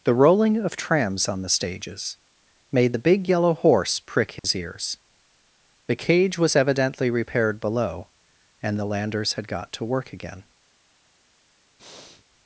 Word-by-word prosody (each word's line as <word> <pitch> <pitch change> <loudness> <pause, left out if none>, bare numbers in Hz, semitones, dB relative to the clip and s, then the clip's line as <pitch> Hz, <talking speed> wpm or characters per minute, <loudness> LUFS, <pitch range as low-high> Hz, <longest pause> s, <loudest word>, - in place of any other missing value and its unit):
The 125 - +3
rolling 200 - +6
of 185 -7 -3
trams 100 - 0
on 95 -2 -5
the 95 - -9
stages 85 - -2 0.5
made 125 -1 +3
the 120 - -5
big 185 +2 +4
yellow 175 -2 +3
horse 160 - +3
prick - - -2
his - - -1
ears. - - -6 0.9
The - - 0
cage 180 +1 +2
was 165 -1 +3
evidently 135 -2 +2
repaired 115 -2 -1
below, 115 +2 -3 0.6
and 105 -1 -3
the 105 - -4
landers 105 +1 -2
had - - -9
got - - -8
to - - -7
work 130 +3 -4
again. 95 +1 -14
125 Hz, 140 wpm, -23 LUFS, 105-165 Hz, 0.9 s, rolling